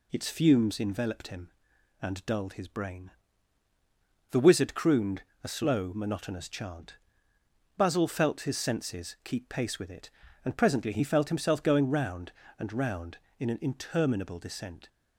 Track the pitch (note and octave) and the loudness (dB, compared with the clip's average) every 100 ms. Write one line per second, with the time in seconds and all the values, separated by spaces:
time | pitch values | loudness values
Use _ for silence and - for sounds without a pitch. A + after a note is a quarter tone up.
0 | _ A#2 - - D#3+ B2+ A2 - G#2+ G2 | _ -6 -6 2 6 8 6 0 -4 -2
1 | A#2 - - F2+ F2 _ _ _ _ _ | -4 -4 -10 -12 -14 _ _ _ _ _
2 | F#2+ F#2+ - A2 F#2+ - F2+ - G2 F#2 | -6 -6 -2 -2 -4 -10 -10 -6 -8 -8
3 | F#2 _ _ _ _ _ _ _ _ _ | -16 _ _ _ _ _ _ _ _ _
4 | _ _ _ C3 D3 F3 C3+ - E3 C3+ | _ _ _ 6 8 8 2 2 4 4
5 | G2+ F#2+ - _ - - D#3 A#2 F2+ G2+ | 2 -4 -8 _ -10 -2 0 0 -2 -4
6 | G#2 G#2 - F#2 - - G#2 E2+ E2 - | -4 -4 -6 -10 -10 -10 -10 -12 -18 -20
7 | _ _ _ _ _ _ _ - F#3+ E3 | _ _ _ _ _ _ _ 0 2 4
8 | D#3+ - D3+ - - B2+ - A2+ - F2+ | 0 2 0 2 -4 -2 -2 -2 -4 -10
9 | E2+ - - B2 - - A#2 - F2+ F2+ | -12 -14 -6 -6 -4 -4 -4 -6 -10 -12
10 | - _ - - C3 - A3+ C3 A2 G2+ | -18 _ -20 -8 -8 2 4 4 -2 -2
11 | C#3+ D3+ D3 D#3+ - D3+ D#3+ C#3+ C3+ D3 | 2 2 2 -2 0 0 2 4 4 0
12 | A#2 F2+ F2+ _ - - G#2 A2 C3+ F#2 | -2 -6 -12 _ -20 -10 -6 -2 -2 -4
13 | E2+ - _ _ A#2+ A#2 C#3+ B2 - F3 | -8 -14 _ _ -4 -2 -4 -6 -4 0
14 | D3+ G#2 F#2 E2+ F#2 - G2 E2 - _ | 2 0 -4 -8 -10 -10 -12 -12 -20 _
15 | _ | _